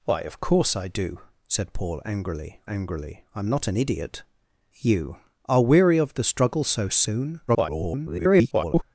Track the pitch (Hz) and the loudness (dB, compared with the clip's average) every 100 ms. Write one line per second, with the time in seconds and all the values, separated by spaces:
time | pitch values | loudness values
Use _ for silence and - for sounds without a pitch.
0 | - 82 82 - - 180 - 101 92 101 | -2 -2 -4 -8 2 2 2 -2 -6 -4
1 | 90 87 - _ _ - 95 - 90 78 | -4 -6 -18 _ _ -6 -4 -4 -4 -6
2 | 107 104 92 78 78 - - 101 92 80 | -6 -6 -4 -6 -10 -16 -10 -8 -6 -6
3 | 76 - _ 107 101 143 - 98 139 80 | -8 -14 _ -6 -2 -2 -2 -2 -2 -2
4 | 73 - - _ _ _ _ _ 123 95 | -6 -12 -20 _ _ _ _ _ 0 0
5 | 69 - _ _ - 127 120 160 185 165 | 0 -12 _ _ 0 2 6 6 6 4
6 | 151 - 117 - 127 160 139 - 98 - | 0 -2 -4 0 0 0 -2 -2 -2 0
7 | - 110 143 165 - 117 156 78 82 139 | 0 -2 -4 -8 0 2 2 -2 -4 -4
8 | 156 170 170 196 120 - - 170 - | -6 -2 4 6 4 0 2 0 0